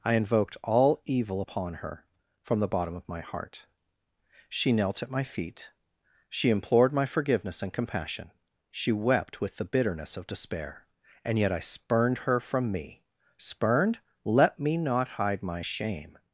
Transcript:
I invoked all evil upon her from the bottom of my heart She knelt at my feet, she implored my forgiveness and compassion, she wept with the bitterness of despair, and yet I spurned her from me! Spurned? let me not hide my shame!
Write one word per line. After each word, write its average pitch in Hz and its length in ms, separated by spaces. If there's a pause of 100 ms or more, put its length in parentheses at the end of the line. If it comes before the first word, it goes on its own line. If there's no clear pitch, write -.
I 117 120
invoked 110 480
all 127 420
evil 107 360
upon 90 360
her 80 300 (360)
from 107 200
the 104 80
bottom 87 260
of - 140
my 85 120
heart - 460 (800)
She - 240
knelt 101 300
at 131 80
my 131 120
feet, - 480 (580)
she - 220
implored 120 420
my 139 120
forgiveness 131 580
and 95 100
compassion, 85 580 (400)
she - 220
wept 107 480
with 98 160
the 95 140
bitterness 92 480
of 90 100
despair, - 600 (380)
and 113 140
yet 98 140
I 85 80
spurned 117 580
her 123 220
from 123 320
me! 78 300 (360)
Spurned? 147 640 (220)
let 123 360
me 151 180
not 131 440
hide 101 220
my 87 200
shame! 85 560 (180)